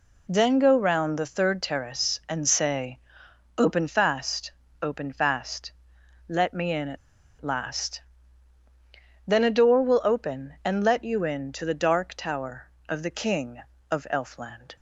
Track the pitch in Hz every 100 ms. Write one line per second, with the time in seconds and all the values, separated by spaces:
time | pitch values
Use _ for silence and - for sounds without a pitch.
0 | _ _ - 185 240 262 269 262 196 165
1 | 156 156 156 - 190 190 - 143 123 131
2 | - - - 160 143 - 151 139 127 127
3 | _ - - _ _ - 233 175 160 -
4 | 185 135 - - - _ _ - 151 143
5 | 143 131 147 131 - - - - - -
6 | - - - 170 180 180 175 160 143 139
7 | _ _ _ _ 147 131 101 - - -
8 | - - _ _ _ _ _ _ _ -
9 | _ _ - 214 233 220 233 247 254 240
10 | 202 233 156 131 135 - 185 196 208 247
11 | 226 226 165 143 135 - 165 151 165 170
12 | 185 - 165 143 131 127 - _ - 156
13 | 165 - 220 180 120 120 - _ _ 156
14 | - 143 127 - 117 113 123 -